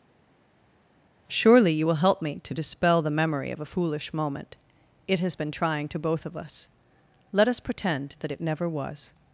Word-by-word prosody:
Surely 225 -7 +7
you 155 +1 0
will 165 -2 +1
help 190 -2 +4
me 150 -3 -5
to - - -8
dispel 170 +2 +2
the 155 -1 -2
memory 155 -2 0
of - - -8
a 150 - -7
foolish 150 -3 -4
moment. 155 -3 -5 0.5
It 190 -2 +1
has 180 -3 -2
been 150 -1 -5
trying 150 +1 -2
to 170 - -6
both 160 0 -2
of - - -10
us. - - -10 0.6
Let 210 +3 +5
us 250 - 0
pretend 160 - -4
that 155 -2 -5
it 140 - -10
never 165 +1 -2
was." 145 -2 -7
160 Hz, 180 wpm, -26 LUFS, 150-175 Hz, 0.6 s, Surely